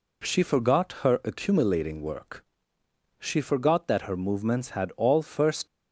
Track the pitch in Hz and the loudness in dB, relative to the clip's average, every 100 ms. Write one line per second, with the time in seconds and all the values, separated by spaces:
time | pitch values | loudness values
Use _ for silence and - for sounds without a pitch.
0 | _ _ - - 175 139 117 147 - - | _ _ -2 0 2 2 4 2 2 0
1 | 131 123 - - - 196 107 85 78 78 | 2 2 -2 -6 0 2 4 2 -2 -6
2 | 76 67 - - _ _ _ _ _ _ | -6 -8 -12 -20 _ _ _ _ _ _
3 | _ _ - 156 - 139 139 170 - 104 | _ _ -4 -4 0 2 2 2 0 -2
4 | - 92 95 101 110 123 127 101 92 - | -2 -4 -2 -2 0 -2 -4 -4 -6 0
5 | 120 151 156 - 151 - - _ _ | 2 2 0 0 0 0 -12 _ _